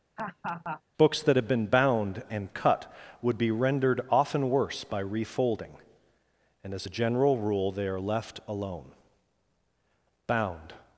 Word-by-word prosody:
Books 155 0 +6
that 145 -3 +5
have 125 -4 +2
been 115 -5 +1
bound 115 -5 +3
and 105 -4 -7
cut - - +1 0.3
would 120 -2 0
be 115 -1 +2
rendered 130 +1 +2
often 145 -2 +3
worse 140 - 0
by 105 - -5
refolding, 110 +3 -3 0.9
and 100 0 -9
as 95 +1 -7
a - - -8
general 120 +7 +2
rule 100 -2 0
they 100 0 -4
are 95 -1 -4
left 105 +3 -4
alone. 100 -5 -7 1.4
Bound 90 -8 -2
110 Hz, 130 wpm, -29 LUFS, 100-130 Hz, 1.4 s, Books